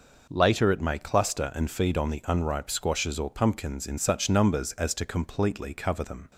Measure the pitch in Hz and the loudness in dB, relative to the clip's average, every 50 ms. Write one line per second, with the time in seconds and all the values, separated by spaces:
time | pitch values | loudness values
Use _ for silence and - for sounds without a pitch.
0 | - - - - _ _ - 87 90 101 113 - 117 101 95 78 82 78 76 73 | -20 -20 -20 -20 _ _ 2 4 6 6 6 6 4 4 4 4 2 -2 -2 -2
1 | - - - 104 95 - - - 76 69 - 82 80 78 - - 92 92 85 80 | -4 2 2 2 2 2 -2 -2 -4 -4 -2 -2 -2 -2 0 0 0 2 2 0
2 | 76 78 76 73 - - 87 87 82 78 73 73 73 - - - - 82 78 - | 0 0 -2 -4 -2 0 0 0 0 0 -2 -4 -4 -6 -8 -2 -2 -2 -2 0
3 | - 82 71 80 73 - _ - 113 113 - - - 76 69 69 - 69 71 73 | -2 -4 -4 -4 -6 -6 _ 0 0 2 2 0 -6 -6 -6 -6 -8 -8 -6 -2
4 | - - 87 - - - 95 101 107 104 82 71 65 - - - 82 78 - - | 0 0 0 0 0 2 4 6 6 4 4 2 -2 -6 -4 -2 -2 -2 -2 -4
5 | - - - 90 80 - - - 101 101 - - - 67 71 - - 95 85 - | -6 -4 -2 -4 -4 -2 -2 0 0 0 0 -4 -8 -10 -8 -4 -2 -2 -2 -2
6 | 82 - 65 62 67 - _ | -4 -8 -8 -14 -14 -18 _